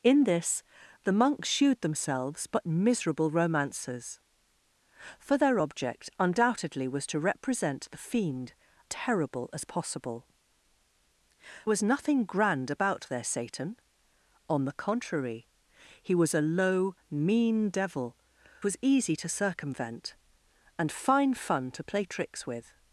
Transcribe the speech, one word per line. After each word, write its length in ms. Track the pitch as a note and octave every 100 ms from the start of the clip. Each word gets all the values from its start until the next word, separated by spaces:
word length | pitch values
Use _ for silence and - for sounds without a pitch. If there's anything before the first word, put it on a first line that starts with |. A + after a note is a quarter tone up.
In 200 | A#3+ C#4+
this 400 | A#3 E3+ - - _ - - -
the 100 | -
monks 340 | G3 C4 C#4+ -
shewed 340 | - C#4+ C4
themselves 680 | D#3+ D3+ - C3 B2+ D#3 -
but 180 | -
miserable 640 | F3 D#3+ G#3+ A#3+ E3+ D3 D#3+
romancers; 920 | D#3+ E3+ D#3+ C#3+ - - B2 - - _ _ _ _ _ _ _ - - -
for 180 | - C#4
their 220 | C#4+ A#3
object 500 | D3+ - B2 - - -
undoubtedly 680 | F#3 F3+ A#3+ A3+ D#3+ C#3 C3
was 180 | C#3 -
to 120 | D#3
represent 680 | F3 - - B3 E3 C3+ -
the 100 | -
fiend 540 | - A#3+ F3+ B2+ B2+ _ _ _ _
terrible 600 | - - G#3 C#3+ B2+ A#2+
as 140 | D3+ -
possible. 640 | - - D3 B2+ A#2 - _ _ _ _ _ _ _ _ _ _ _ - - G#3+
Was 160 | G#3
nothing 400 | G#3 C#4 - C#4+
grand 480 | G#3 F#3 G#3+ D3 B2+
about 360 | C#3+ G3 - -
their 160 | B2+
Satan; 500 | A2 - A#2+ - D3 A#3+ _ _ _ _ _ _ -
on 140 | D3+
the 80 | C3+
contrary, 760 | - - A#3 - D#3+ B2+ A2+ _ _ _ _ - -
he 140 | -
was 180 | F3 E3
a 80 | D#3+
low, 540 | D3+ F3 F#3 F#3 F#3+ - _
mean 580 | D3 D#3+ A#3 A3+ A3 G#3
devil, 480 | F#3+ F#3+ C#3+ B2 _ _ _ - -
was 140 | G3+ G3
easy 360 | C4+ C4+ - D#3+
to 120 | E3+
circumvent, 880 | - G3+ F3 D3 C3 A#2 A#2 - - _ _ _ _ _ -
and 120 | D#3+
fine 440 | - - C4+ C#4
fun 360 | B3 - D3+ C3
to 120 | -
play 220 | - G3+ G3
tricks 400 | - - - -
with. 280 | A#2 - _ _